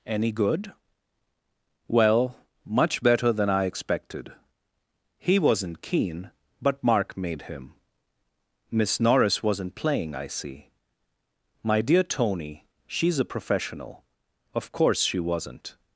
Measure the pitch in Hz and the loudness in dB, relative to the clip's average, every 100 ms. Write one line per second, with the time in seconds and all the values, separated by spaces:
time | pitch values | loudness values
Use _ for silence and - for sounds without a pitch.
0 | - 107 113 107 101 156 208 - _ _ | -4 -2 -2 2 0 0 -6 -16 _ _
1 | _ _ _ _ _ _ _ _ - 117 | _ _ _ _ _ _ _ _ 0 4
2 | 110 113 127 - _ _ - 110 165 - | 4 4 0 -6 _ _ -2 0 0 2
3 | 120 120 120 107 101 98 95 - - 85 | 4 4 2 2 2 2 0 -4 -4 -4
4 | _ 73 64 - _ _ _ _ _ _ | _ -12 -12 -20 _ _ _ _ _ _
5 | _ _ - 196 151 107 92 82 - 175 | _ _ 0 2 4 2 -2 -8 -4 -2
6 | 98 80 98 _ _ _ 135 135 120 110 | -2 -4 -12 _ _ _ -2 0 2 2
7 | 95 - 90 80 - 73 65 _ _ _ | 0 -4 -6 -6 -8 -12 -14 _ _ _
8 | _ _ _ _ _ _ _ 113 104 - | _ _ _ _ _ _ _ -2 0 2
9 | 113 131 107 - 107 98 92 - 156 135 | 4 4 4 2 0 -2 -4 -4 -2 -2
10 | 80 69 69 - 71 67 _ _ _ _ | -4 -8 -8 -10 -10 -14 _ _ _ _
11 | _ _ _ _ _ _ 110 110 110 175 | _ _ _ _ _ _ 0 0 4 2
12 | 180 - 113 92 76 76 _ _ _ - | 2 -2 -2 -2 -6 -12 _ _ _ -2
13 | 170 156 113 110 - 98 - 76 58 - | 0 0 -2 -6 -2 -2 -2 -10 -14 -16
14 | _ _ _ _ _ 117 - - 156 98 | _ _ _ _ _ -8 -8 2 2 2
15 | - 92 85 85 - 64 - _ _ | -2 -2 -2 -4 -6 -14 -18 _ _